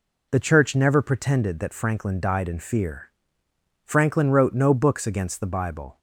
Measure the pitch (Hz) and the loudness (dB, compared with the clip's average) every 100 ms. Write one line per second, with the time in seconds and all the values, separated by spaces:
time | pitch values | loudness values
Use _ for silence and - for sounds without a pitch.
0 | _ _ _ 131 - 160 139 135 135 143 | _ _ _ -2 4 4 4 2 2 2
1 | - 131 135 135 101 80 90 - 113 110 | 0 -4 0 0 0 -4 -8 -4 -4 -4
2 | 101 95 95 95 87 85 - 117 87 71 | -4 -2 -2 -2 -2 -6 -4 -2 -2 -6
3 | - _ _ _ _ _ _ _ _ 151 | -18 _ _ _ _ _ _ _ _ 2
4 | 151 165 143 135 127 123 139 131 147 - | 2 2 2 4 2 2 2 4 2 0
5 | 117 98 92 - 95 92 90 78 67 _ | -4 -4 -6 -6 -6 -4 -6 -8 -14 _